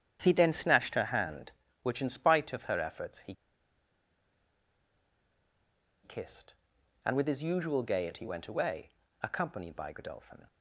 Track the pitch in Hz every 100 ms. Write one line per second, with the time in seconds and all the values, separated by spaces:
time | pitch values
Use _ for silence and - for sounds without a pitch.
0 | _ _ 180 175 170 156 175 131 - -
1 | 104 117 85 73 - - _ _ 123 120
2 | 131 - 165 160 147 123 - 90 78 -
3 | 85 - - 92 _ _ _ _ _ _
4 | _ _ _ _ _ _ _ _ _ _
5 | _ _ _ _ _ _ _ _ _ _
6 | - - 92 - - _ _ _ _ _
7 | - 131 143 135 160 180 165 139 113 95
8 | 85 82 113 87 95 107 160 80 - _
9 | _ _ - - 165 101 85 - 76 73
10 | 80 64 - - - _